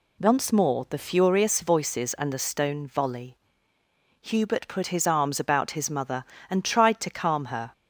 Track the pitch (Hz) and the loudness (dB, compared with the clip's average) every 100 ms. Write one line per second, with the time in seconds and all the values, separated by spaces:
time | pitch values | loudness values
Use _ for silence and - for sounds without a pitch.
0 | _ _ 190 262 - 214 165 120 131 147 | _ _ 2 2 2 2 2 0 -4 -8
1 | - 180 185 190 214 - 165 165 147 - | -2 4 4 4 2 0 2 2 2 -4
2 | 123 - 143 131 - - 143 147 143 - | -4 -4 -4 -4 -4 -2 -2 -4 -4 -2
3 | 135 123 123 123 _ _ _ _ _ _ | -2 -4 -12 _ _ _ _ _ _ _
4 | _ _ - 220 214 220 - - 180 175 | _ _ -4 -2 0 -2 -4 -6 -4 0
5 | 175 156 143 143 143 143 - 156 139 143 | 2 2 0 -2 0 0 0 -4 -4 -4
6 | 131 127 - - - 185 - 233 226 220 | -4 -6 -8 -20 -4 -2 0 4 4 4
7 | - - 170 151 135 120 117 _ | -6 -2 0 0 -2 -8 -8 _